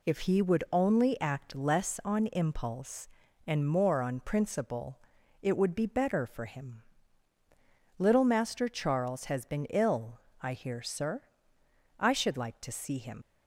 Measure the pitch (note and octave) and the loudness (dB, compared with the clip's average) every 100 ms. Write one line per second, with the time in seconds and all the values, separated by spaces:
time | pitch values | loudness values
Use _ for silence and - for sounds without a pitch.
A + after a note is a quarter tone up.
0 | - D3+ - F#3+ F#3 E3+ - F3 F#3+ A3+ | -2 -2 2 2 4 2 2 2 4 4
1 | B3 B3+ D#3 C#3 - C3+ C#3+ D#3+ F#3+ - | 4 2 -2 -2 -6 -4 0 2 0 -6
2 | - G#3+ A3 - D#3+ - A#2+ A#2+ C3+ - | -4 -2 0 0 0 0 -4 -6 -12 -14
3 | - - _ _ - D3+ C#3+ E3+ G3 C#3+ | -16 -20 _ _ -2 0 2 4 4 2
4 | B2 B2+ - G#3+ G#3+ - C3 A#2+ - C3+ | 0 -4 -2 0 0 -4 -6 -8 -8 -14
5 | - _ _ _ G3 F3+ F#3+ F3 A3 B3+ | -20 _ _ _ -2 2 2 2 0 0
6 | C4+ F3 A#2+ - A2+ - C3+ A2+ - _ | 0 0 -2 -6 -10 -10 -14 -14 -20 _
7 | _ _ _ _ _ _ _ _ _ - | _ _ _ _ _ _ _ _ _ 2
8 | F#3+ B3 C4 A3 A3+ - A#3+ - D#3+ C3 | 6 6 6 4 0 -2 -4 -2 0 0
9 | B2 C3 - C#3 - D3 D3 G3 A3+ C3 | 0 -6 -4 -4 -4 -6 -2 2 2 0
10 | A2+ A2+ _ _ B2+ B2+ C3+ A#2+ - - | -4 -16 _ _ -8 -6 -8 -8 -8 -6
11 | D3 A#3+ _ _ _ _ _ _ _ - | -4 -6 _ _ _ _ _ _ _ -2
12 | A3 C4+ G#3 C3+ A#2 - - - - C#3 | 0 2 0 -2 -6 -8 -12 -10 -6 -6
13 | A2+ G#2+ - _ | -6 -14 -16 _